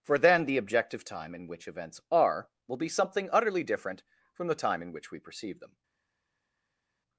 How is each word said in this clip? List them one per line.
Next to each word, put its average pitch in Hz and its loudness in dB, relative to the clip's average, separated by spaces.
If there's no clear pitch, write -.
For 143 2
then 170 6
the 135 0
objective 113 0
time 85 -10
in 87 -14
which 82 -12
events 82 -12
are 104 4
will 131 -8
be 160 -4
something 190 -2
utterly 196 2
different 95 -4
from 175 -6
the 160 0
time 95 -2
in 87 -12
which 76 -14
we 80 -14
perceive 87 -12
them. - -20